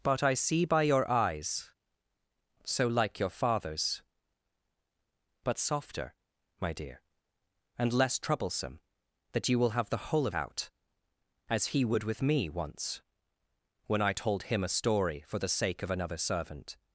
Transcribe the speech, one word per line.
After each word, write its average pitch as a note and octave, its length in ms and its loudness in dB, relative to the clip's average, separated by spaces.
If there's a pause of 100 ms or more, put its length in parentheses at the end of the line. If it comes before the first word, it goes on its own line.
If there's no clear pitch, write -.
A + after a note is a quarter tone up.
But C3+ 200 2
I C#3 100 6
see D#3+ 320 2
by D#3+ 180 4
your C#3 260 4
eyes F#2+ 600 0 (920)
so - 240 0
like A#2 320 2
your F#2+ 100 2
father's, F#2+ 760 -2 (1400)
but A#2 140 0
softer, E2+ 560 -4 (460)
my E2+ 140 0
dear, C#2 280 -8 (760)
and A#2+ 140 2
less B2+ 280 2
troublesome F2+ 600 -4 (520)
that - 180 0
you B2 80 4
will A#2+ 140 4
have A#2 180 -2
the - 220 -4
whole D3+ 160 2
of F2 80 -4
out, - 360 -4 (800)
as A2+ 180 0
he C#3 160 2
would A2 200 0
with A2 180 -2
me C3+ 260 2
once D2+ 540 -6 (840)
when G#2+ 160 2
I G2+ 100 2
told G2+ 320 -2
him G2+ 200 0
a F#2 40 -2
story F#2 600 0
for G#2+ 100 -4
the F#2+ 100 -2
sake - 360 -2
of F2+ 60 -6
another F2 280 -2
servant. E2 580 -4 (180)